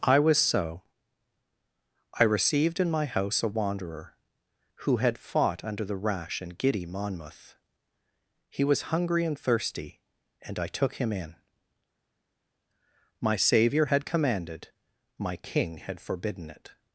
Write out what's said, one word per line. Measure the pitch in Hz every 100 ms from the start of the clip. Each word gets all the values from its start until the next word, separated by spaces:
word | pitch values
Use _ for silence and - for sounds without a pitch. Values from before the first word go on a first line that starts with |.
I | 135 139
was | 151 151
so: | - 110 82 85 _ _ _ _ _ _ _ _ _ _ _ _ _
I | -
received | 113 107 - 147 160 165
in | 175
my | 156
house | 143 101 98 -
a | 110
wanderer | 107 101 98 87 78 - _ _ _ _ _ _ -
who | - 117
had | 120
fought | 110 - 160 120 87
under | 107 104
the | 101
rash | 98 104 95 82 -
and | 87 85
giddy | 131 110 85
Monmouth. | 95 104 90 76 - - _ _ _ _ _ _ _ _ _ _
He | -
was | 139 143 -
hungry | 170 175 170
and | 165 151
thirsty, | - 113 - - 78 - _ _ _ _
and | - 92
I | 85
took | - 135
him | - 120
in. | 101 80 82 _ _ _ _ _ _ _ _ _ _ _ _ _ _ _ _ _ _
My | 113
Saviour | 107 - 117 113 143
had | 147 143
commanded, | - 165 143 101 85 80 - _ _ _ _ -
my | 95 90
King | - 151 87 82
had | - 87
forbidden | - 90 90 87 78
it. | - - - _